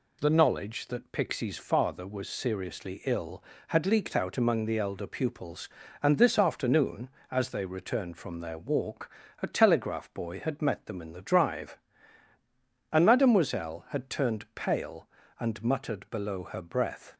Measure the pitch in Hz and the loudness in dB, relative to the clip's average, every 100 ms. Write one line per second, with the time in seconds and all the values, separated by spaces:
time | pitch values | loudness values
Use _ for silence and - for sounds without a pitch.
0 | _ _ 147 160 143 78 104 - - 123 | _ _ 2 6 6 4 -4 -8 -8 -8
1 | _ - 135 - 110 - - 156 101 80 | _ -4 -4 -4 -4 -6 0 2 2 -2
2 | 92 101 95 - 123 104 92 - 95 92 | -8 -6 -8 -4 -2 -2 -4 -6 -8 -6
3 | - 113 82 92 - - - 165 165 220 | -2 -2 -2 -10 -14 -20 0 2 4 0
4 | - 117 92 - 120 113 110 110 101 98 | 2 0 0 0 0 2 0 0 -2 -4
5 | 101 - 127 - 85 87 - - - - | -8 -2 -4 -2 -12 -10 -14 -16 -20 0
6 | 147 143 233 - 180 - 120 156 104 69 | 2 6 4 6 2 2 2 2 2 -4
7 | 127 _ _ 131 123 113 95 92 - 117 | -12 _ _ -2 -2 -4 -4 -6 -4 -4
8 | 90 85 101 85 85 80 101 147 92 - | -4 -8 -8 -8 -6 -8 -2 -2 -2 -8
9 | - - - - 185 - 220 151 104 82 | -16 -18 -20 -10 -8 4 4 4 0 -6
10 | - - 85 92 160 147 143 - - 95 | -8 -8 -8 -6 -6 -2 -2 -2 -6 -10
11 | 82 87 101 180 131 76 - - _ _ | -10 -12 2 2 4 -2 -10 -16 _ _
12 | - - _ _ _ _ _ _ _ 156 | -20 -20 _ _ _ _ _ _ _ 4
13 | 180 247 262 214 147 104 80 85 - 151 | 6 6 6 6 2 -2 -4 -8 -6 -6
14 | 139 - 131 110 - - - 127 73 80 | -4 -2 0 0 -6 -8 -2 -2 -2 -10
15 | - _ _ _ 117 107 113 131 - 98 | -16 _ _ _ -4 -2 0 0 -2 -8
16 | - 110 101 95 90 98 85 127 101 - | -6 -6 -4 -6 -6 -10 -4 -2 -2 -4
17 | - | -16